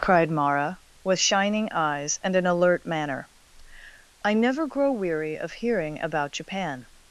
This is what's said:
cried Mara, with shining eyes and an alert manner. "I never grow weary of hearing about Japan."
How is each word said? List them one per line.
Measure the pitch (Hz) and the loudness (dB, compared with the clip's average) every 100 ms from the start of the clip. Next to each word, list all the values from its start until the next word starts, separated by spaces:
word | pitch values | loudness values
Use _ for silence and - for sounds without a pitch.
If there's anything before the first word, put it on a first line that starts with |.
cried | - 180 160 | 6 4 4
Mara, | 156 143 143 147 190 - - | 2 2 0 -2 -8 -20 -8
with | 190 180 | -2 2
shining | - 196 202 214 220 | 2 2 2 -2 -2
eyes | 170 156 143 147 - | 0 0 -2 -4 -4
and | 190 | 0
an | 185 180 | 2 2
alert | 175 180 175 175 | 4 4 2 0
manner. | 160 147 131 - _ - - - - - - - _ | -4 -4 -6 -10 _ -20 -20 -20 -20 -20 -20 -20 _
"I | 208 | 0
never | 214 240 269 | 4 2 2
grow | 302 269 277 | -2 0 0
weary | 240 185 156 156 156 | 2 -2 -2 -4 -6
of | 165 | -8
hearing | - 233 220 156 151 | -4 -2 0 -2 -4
about | 160 156 143 | -4 -2 -4
Japan." | - 165 190 175 131 117 - _ | -6 -8 -6 -6 -6 -12 -20 _